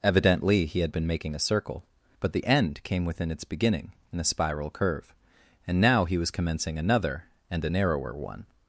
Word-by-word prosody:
Evidently 95 -1 +5
he 80 +3 -3
had 85 -3 0
been 80 - -2
making 80 -2 -3
a - - -8
circle; 105 -1 -1 0.4
but - - -2
the - - -2
end 75 - +3
came 90 -3 -2
within 85 0 -4
its 80 - -6
beginning, - - -1 0.2
in 85 - -6
a - - -3
spiral 75 -2 0
curve, - - -3 0.5
and 90 0 0
now 120 -1 +6
he 90 +1 -1
was 85 +1 -1
commencing 80 -3 -3
another 110 +7 +1 0.3
and 85 -2 -3
a 80 - -1
narrower 85 -5 0
one. - - -11
85 Hz, 195 wpm, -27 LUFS, 80-95 Hz, 0.5 s, now